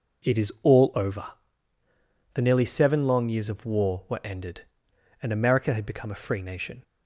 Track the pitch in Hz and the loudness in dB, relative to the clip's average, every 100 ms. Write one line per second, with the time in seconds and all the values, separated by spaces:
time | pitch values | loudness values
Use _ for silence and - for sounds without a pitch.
0 | _ _ - 113 104 - 147 131 135 - | _ _ -2 0 -2 0 6 6 6 0
1 | 98 98 - - _ _ _ _ _ _ | -4 -6 -14 -18 _ _ _ _ _ _
2 | _ _ _ - 123 127 120 - 143 151 | _ _ _ -2 2 2 2 4 4 4
3 | 139 127 117 113 107 104 117 107 98 92 | 2 0 0 -4 -4 -8 -2 0 0 -2
4 | - 120 101 95 92 85 - _ _ _ | -8 -8 -8 -10 -10 -14 -20 _ _ _
5 | _ _ 117 107 117 131 - 110 104 - | _ _ -4 0 2 2 0 -4 -6 -10
6 | 110 98 - 107 92 90 - 123 _ _ | -10 -12 -6 -6 -6 -10 -12 -14 _ _